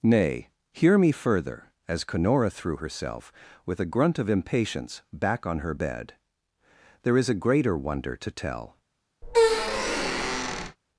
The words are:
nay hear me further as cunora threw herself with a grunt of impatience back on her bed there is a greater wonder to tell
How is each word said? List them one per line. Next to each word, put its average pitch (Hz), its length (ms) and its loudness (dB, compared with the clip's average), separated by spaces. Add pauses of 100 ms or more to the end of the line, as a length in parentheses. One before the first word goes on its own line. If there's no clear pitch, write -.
nay 92 460 4 (240)
hear 180 240 6
me 180 140 6
further 80 600 -2 (160)
as 85 160 -4
cunora 107 460 2
threw 80 280 -6
herself 64 540 -10 (360)
with 90 120 -4
a 98 60 0
grunt 139 320 0
of 107 140 0
impatience 101 800 -2
back 101 340 -2
on 85 120 -2
her 78 160 -4
bed 65 420 -6 (880)
there 123 160 4
is 127 100 2
a 107 160 0
greater 123 320 4
wonder 67 400 -4
to - 140 -8
tell 58 460 -8 (2250)